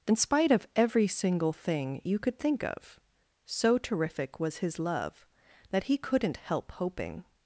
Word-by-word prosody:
In 215 - +6
spite 290 +7 +4
of 230 -7 +5
every 225 -1 +5
single 175 -4 +1
thing 140 -5 -3
you 195 +4 0
could 250 +3 -3
think 295 -4 0
of, - - -7 0.5
so 230 +1 +4
terrific 160 - -3
was 160 -1 -2
his 175 -3 -4
love 170 +1 -4 0.4
that 190 0 0
he 275 +1 +3
couldn't 260 -4 0
help - - -4
hoping. 180 0 -6
195 Hz, 160 wpm, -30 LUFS, 165-240 Hz, 0.5 s, In